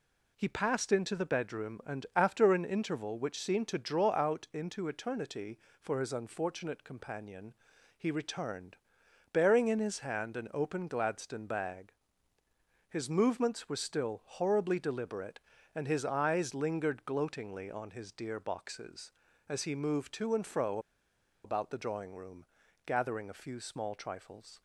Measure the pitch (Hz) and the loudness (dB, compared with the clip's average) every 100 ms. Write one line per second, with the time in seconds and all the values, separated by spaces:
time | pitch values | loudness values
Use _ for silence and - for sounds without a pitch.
0 | _ _ _ _ 202 - 214 247 - 196 | _ _ _ _ -2 2 2 2 4 4
1 | 185 185 175 131 107 113 107 113 - 139 | 4 -2 2 2 2 -4 -4 -6 -6 -6
2 | - - 190 - 196 180 175 196 214 143 | 2 6 6 8 8 8 4 0 0 -2
3 | 107 113 139 - - 196 220 165 - 156 | -2 0 -2 -2 0 0 0 -4 0 4
4 | 208 165 151 156 - 151 175 - 170 147 | 4 6 2 0 -4 -6 -6 -4 -4 -4
5 | 240 254 143 120 104 117 - _ - 135 | -4 -4 -4 -6 -8 -10 -16 _ -2 0
6 | 127 127 117 - 165 - 165 135 - 127 | 0 -2 -6 -2 -2 -2 -8 -8 -10 -14
7 | - 107 104 95 107 - _ _ _ _ | -8 -8 -8 -12 -14 -16 _ _ _ _
8 | 165 151 151 - 139 95 90 - _ _ | -2 -2 -4 -6 -4 -6 -10 -20 _ _
9 | _ _ _ 160 180 233 226 220 214 - | _ _ _ 4 8 6 6 2 0 -2
10 | 139 110 113 120 113 147 151 185 175 123 | -2 -2 -2 -4 -4 -2 -2 -2 -4 0
11 | 113 110 - 113 107 107 95 92 95 _ | 0 0 -8 -10 -4 -4 -4 -6 -16 _
12 | _ _ _ _ _ _ _ _ _ 165 | _ _ _ _ _ _ _ _ _ -6
13 | 131 165 240 233 240 226 - 143 - 160 | 0 4 4 6 2 0 -6 -6 -2 0
14 | 120 104 - - 180 208 180 180 156 127 | 0 -4 -12 -2 4 4 4 0 0 -2
15 | 120 101 98 - _ - _ 156 139 151 | -4 -4 -6 -10 _ -20 _ -6 0 0
16 | 135 139 151 170 147 135 151 165 156 127 | 2 2 4 2 0 0 0 2 0 0
17 | - 135 156 139 107 95 95 107 107 117 | -2 0 0 -4 -8 -8 -8 -8 -10 -10
18 | 101 - 113 110 104 90 - - - - | -12 -8 -6 -4 -2 -4 -6 -12 -12 -14
19 | - _ _ _ - 143 160 143 151 147 | -18 _ _ _ -8 -4 -2 -2 0 0
20 | - - 220 226 196 165 113 104 - _ | -2 -4 0 0 0 0 0 -2 -6 _
21 | _ _ _ _ 101 107 - 127 117 104 | _ _ _ _ -2 -2 0 -4 -2 -4
22 | 95 92 92 90 - _ _ _ - 123 | -6 -10 -12 -14 -20 _ _ _ 2 2
23 | 127 110 101 98 117 120 - 127 107 104 | 2 -2 -4 -10 -10 -10 -8 -6 -6 -4
24 | - 92 - 101 - - | -8 -8 -10 -18 -18 -20